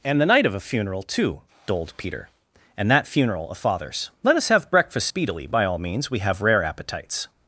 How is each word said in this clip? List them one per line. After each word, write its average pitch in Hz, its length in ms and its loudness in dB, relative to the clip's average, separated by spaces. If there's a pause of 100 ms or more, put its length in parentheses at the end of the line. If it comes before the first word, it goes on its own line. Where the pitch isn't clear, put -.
"And 143 180 2
the 147 40 4
night 233 200 4
of 110 80 0
a - 60 -4
funeral 98 440 -4
too," 107 380 -2 (240)
doled 87 320 -4
Peter; 64 320 -10 (480)
"and 104 140 0
that 139 160 4
funeral 107 440 0
a 92 40 -8
father's. 87 560 -4 (120)
Let 294 120 4
us 320 140 -2
have 214 200 4
breakfast 165 380 2
speedily, 82 420 -4
by 107 180 2
all 90 140 -2
means. 90 320 -4
We 123 80 -2
have 98 220 0
rare 104 220 4
appetites." - 680 -8 (180)